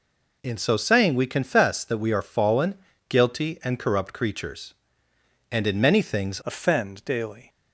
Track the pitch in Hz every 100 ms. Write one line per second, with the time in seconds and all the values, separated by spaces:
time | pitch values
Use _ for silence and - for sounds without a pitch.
0 | _ _ _ _ 131 110 - 110 - 233
1 | 202 127 131 139 127 - 135 - - 113
2 | 110 104 - - 104 117 175 196 _ _
3 | _ 127 123 - 156 - 127 123 127 98
4 | 95 - 113 - 78 65 - _ _ _
5 | _ _ _ _ _ 117 104 98 131 214
6 | - 104 95 95 - - - 151 98 98
7 | - 123 110 104 - _ _